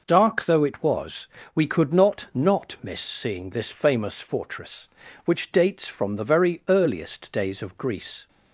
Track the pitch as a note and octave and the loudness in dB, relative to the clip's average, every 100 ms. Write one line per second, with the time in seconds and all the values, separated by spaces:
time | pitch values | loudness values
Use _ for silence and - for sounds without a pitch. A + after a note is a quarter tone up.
0 | - E3+ A3 - - D#3+ D3 - D#3 F#2 | 6 6 6 0 2 2 2 0 0 0
1 | D#2 - - - - - D3+ - D3 F3 | -4 -12 -14 -20 -6 -2 0 2 4 6
2 | G3+ - - B2+ E3 G3+ - - F#2+ - | 4 2 -8 0 2 0 -4 -14 -10 -10
3 | - - A#2+ F#2 F#2 A2+ - - D3 B2 | -10 -8 -6 -6 -6 -6 -8 0 2 2
4 | G#2 - - B2+ - - - - - _ | -4 -8 -6 -6 -6 -12 -14 -16 -20 _
5 | - - - E3 - F3+ F3+ - - - | -20 -8 -2 -2 2 2 2 -2 -14 -6
6 | G2+ G#2 A2 D#3+ F3+ E3+ - F#3+ E3 F2 | -4 -4 2 4 4 0 0 2 2 -2
7 | E2 - - A2+ G2 F#2+ G2+ - C3 F#2 | -10 -16 -6 -4 -4 -6 -10 -6 -6 -6
8 | - - - _ _ | -10 -16 -20 _ _